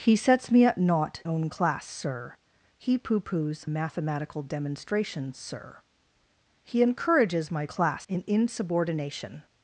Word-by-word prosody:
He 225 -2 +7
sets 255 +4 +4
me 245 +1 +9
at 245 - +3
naught 170 -4 +1
own 160 -1 -2
class, - - -1
sir; - - -7 0.4
he 255 0 +1
pooh 225 -3 0
poohs 155 -5 -4
mathematical 155 -1 -4
demonstrations, 145 +1 -4
sir; - - -12 0.8
he 240 0 +1
encourages 240 - +3
my 150 -2 -3
class 165 -1 -1
in 185 -2 -3
insubordination! 170 -10 -1
170 Hz, 125 wpm, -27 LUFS, 155-225 Hz, 0.8 s, me